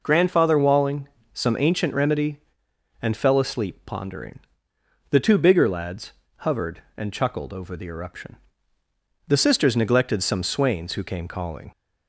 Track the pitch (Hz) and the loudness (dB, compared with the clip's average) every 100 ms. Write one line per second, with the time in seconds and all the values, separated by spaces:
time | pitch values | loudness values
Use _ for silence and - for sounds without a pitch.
0 | - 156 180 175 160 151 139 143 139 147 | 2 2 2 2 4 4 4 4 2 -4
1 | 143 _ _ - 123 113 147 180 156 139 | -10 _ _ -4 -2 2 0 0 -2 0
2 | 147 151 151 143 _ _ _ _ _ _ | 0 0 -2 -6 _ _ _ _ _ _
3 | 117 110 135 135 131 - 98 - - 101 | -4 2 2 4 0 -4 -6 -6 -12 -10
4 | 95 92 55 - _ _ _ _ _ _ | -8 -10 -12 -16 _ _ _ _ _ _
5 | _ 143 - 202 160 185 117 90 87 95 | _ 2 4 6 6 6 4 0 -6 -10
6 | - _ _ _ 160 123 82 - _ - | -14 _ _ _ -4 -2 -4 -8 _ -8
7 | 107 - 131 - 69 95 90 87 87 82 | -8 -2 -2 -2 -8 -10 -10 -10 -8 -8
8 | 87 - - - _ _ _ _ _ _ | -10 -12 -16 -18 _ _ _ _ _ _
9 | _ _ - 143 294 - 139 117 113 123 | _ _ -2 2 2 4 2 2 2 2
10 | 127 101 - 98 87 - 139 90 85 - | 2 -2 -2 -2 -2 0 0 -2 -6 -8
11 | 95 92 85 95 87 76 - _ _ _ | -6 -8 -6 -6 -8 -8 -14 _ _ _